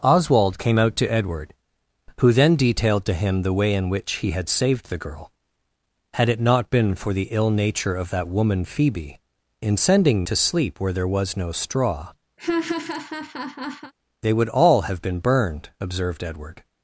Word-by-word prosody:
Oswald 130 - +4
came 115 0 +2
out 110 0 +3
to - - 0
Edward, 90 -9 -3 0.7
who 125 - +7
then 140 +7 +6
detailed 110 -7 +1
to - - 0
him 95 +1 -1
the 95 0 -1
way 100 +1 +1
in 95 -1 -2
which 95 +1 -3
he - - -3
had 90 -3 -5
saved 130 +1 +1
the - - -5
girl. - - -13 0.8
"Had 120 - +2
it 120 -1 +1
not 120 -1 +2
been 110 -6 +2
for 100 - -5
the 95 0 -3
ill 110 -1 0
nature 105 -2 -1
of 90 -1 -6
that 90 -2 -4
woman 95 -1 0
Phoebe, 85 - -3 0.4
in 105 -1 -1
sending 155 - +4
to 85 - -2
sleep 165 -6 +1
where 95 -1 -2
there 90 0 -2
was 100 0 -2
no 90 -4 -5
straw, 130 +9 -3 2.1
they 110 -2 +1
would 115 0 +1
all 145 - +5
have 90 -3 -6
been 90 -2 -4
burned," 95 - 0
observed 90 -2 -5
Edward. 80 -1 -11
105 Hz, 170 wpm, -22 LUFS, 90-120 Hz, 2.1 s, who